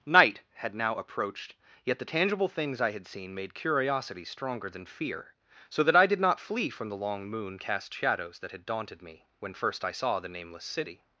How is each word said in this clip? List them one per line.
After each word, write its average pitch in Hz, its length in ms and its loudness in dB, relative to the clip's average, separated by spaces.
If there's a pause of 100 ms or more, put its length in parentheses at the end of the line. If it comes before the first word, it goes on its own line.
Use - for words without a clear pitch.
Night 147 360 8 (140)
had 107 180 -4
now 113 220 0
approached, - 600 -4 (300)
yet - 140 0
the - 60 -6
tangible 190 420 2
things 143 340 -2
I 113 100 2
had 101 140 -10
seen 95 300 -10
made 95 180 -6
curiosity 135 720 0
stronger 120 440 -6
than 90 160 -10
fear, - 500 -8 (340)
so - 140 2
that 160 120 6
I 180 100 12
did 190 140 2
not 185 200 4
flee 214 300 -2
from 110 200 -6
the 101 80 -4
long 101 300 -2
moon 101 320 -6
cast - 340 -4
shadows 92 460 -2
that 90 120 -10
had 98 140 -14
daunted 107 360 -6
me 82 240 -16 (140)
when 95 140 -8
first 107 320 -2
I 92 60 0
saw 113 280 0
the 90 80 -6
nameless 85 380 -12
city. 95 360 -6 (180)